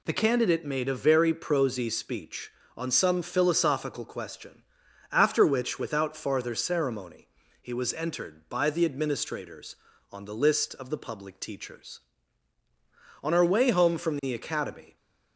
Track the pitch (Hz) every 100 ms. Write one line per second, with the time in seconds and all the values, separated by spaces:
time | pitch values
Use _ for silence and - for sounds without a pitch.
0 | - - 220 240 214 165 147 135 127 127
1 | 127 156 165 160 - 143 135 127 117 -
2 | - 117 80 - - _ _ - 127 -
3 | 180 180 170 180 180 160 156 135 131 -
4 | 113 120 107 - 95 - _ _ _ _
5 | - 151 214 - 175 135 123 - 123 151
6 | 156 - 143 135 123 113 - 175 139 107
7 | 90 80 _ _ _ _ - 120 123 160
8 | 165 - 87 78 _ 123 147 151 165 131
9 | 151 139 - 110 87 78 - - _ _
10 | _ 101 101 110 147 147 - - 131 143
11 | - 107 98 - - 98 - 87 - -
12 | _ _ _ _ _ _ _ _ _ _
13 | - - 151 175 175 202 262 180 175 170
14 | 165 147 135 117 - 156 131 82 - _
15 | _ _ _